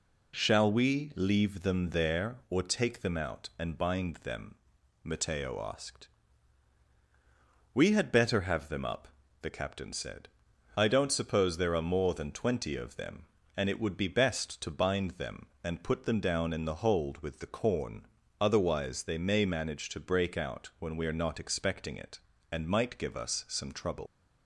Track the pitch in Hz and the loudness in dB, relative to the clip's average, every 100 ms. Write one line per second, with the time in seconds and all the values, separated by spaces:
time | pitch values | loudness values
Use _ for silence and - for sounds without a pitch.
0 | _ _ _ - - 107 107 110 131 139 | _ _ _ -4 4 6 6 4 2 2
1 | 151 92 95 104 104 95 95 92 90 82 | -4 -2 2 4 4 2 0 2 0 2
2 | 80 82 107 127 _ 90 90 - 120 117 | 2 2 -2 -8 _ -2 -2 0 0 0
3 | 95 85 71 55 - - 85 73 87 92 | -4 -2 -4 -8 -14 -6 -6 -2 0 0
4 | 90 76 - 58 52 - _ _ _ _ | -2 -6 -8 -8 -10 -20 _ _ _ _
5 | 80 80 - 76 65 50 53 - - - | -8 -4 -2 -4 -4 -6 -8 -10 -14 -16
6 | - _ _ _ _ _ _ _ _ _ | -20 _ _ _ _ _ _ _ _ _
7 | _ _ _ _ _ _ _ 120 180 214 | _ _ _ _ _ _ _ 4 6 6
8 | 139 117 117 113 90 82 71 73 62 50 | 4 4 6 2 2 -2 -2 -6 -4 -6
9 | - _ _ _ 78 - 69 - 55 - | -12 _ _ _ -10 -6 -8 -8 -10 -8
10 | 60 50 - _ _ _ _ - 107 127 | -8 -12 -18 _ _ _ _ 2 4 4
11 | 143 - 110 104 92 82 87 82 82 92 | 4 -2 2 4 4 2 2 2 2 2
12 | 92 80 73 - 120 123 - 65 60 - | 2 0 -6 -2 -2 -2 -2 -6 -6 -10
13 | 50 - - _ _ - 98 - 107 85 | -10 -12 -20 _ _ -2 -2 0 -2 0
14 | 95 117 127 - - - - 73 92 98 | 0 4 4 2 -8 -8 -10 0 0 2
15 | 95 - 60 50 - _ 87 85 - 131 | -2 -4 -8 -8 -18 _ -6 -6 -2 -2
16 | - 110 92 82 82 80 80 78 113 95 | 2 0 2 2 0 0 -2 0 2 2
17 | 71 69 76 - 85 - 113 85 60 53 | 0 -6 -10 -10 -12 -2 0 0 -4 -10
18 | - _ _ _ 104 107 87 76 67 64 | -16 _ _ _ 4 6 4 2 0 -6
19 | - 82 90 104 101 82 80 76 - - | -4 -2 2 4 4 0 -2 -6 -8 -10
20 | - 90 87 87 71 58 - _ 82 80 | 0 2 2 0 -6 -8 -14 _ -6 -2
21 | 82 80 82 76 - - 98 90 - 53 | -2 0 -2 -4 -6 -2 -2 -4 -8 -10
22 | - - _ _ _ 82 80 104 123 - | -14 -18 _ _ _ -6 0 0 0 -4
23 | 71 60 58 - - - 67 - 87 73 | -6 -6 -6 -8 -6 -8 -8 -6 -6 -6
24 | - _ _ _ | -12 _ _ _